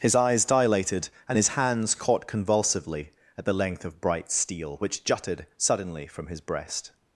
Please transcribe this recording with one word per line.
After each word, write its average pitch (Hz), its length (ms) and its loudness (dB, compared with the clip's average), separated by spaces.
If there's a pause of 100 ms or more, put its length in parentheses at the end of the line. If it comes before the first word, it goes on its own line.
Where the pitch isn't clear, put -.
His 117 140 4
eyes 123 300 4
dilated 104 640 2 (200)
and 127 60 -2
his 107 140 4
hands 120 440 0
caught - 320 2
convulsively 95 840 0 (260)
at - 80 -12
the 101 80 2
length 95 320 -2
of 82 160 -10
bright 85 300 0
steel 80 460 -4
which - 260 -4
jutted 90 420 -2 (120)
suddenly 87 500 -2
from - 180 -12
his 80 160 -10
breast. - 500 -8 (240)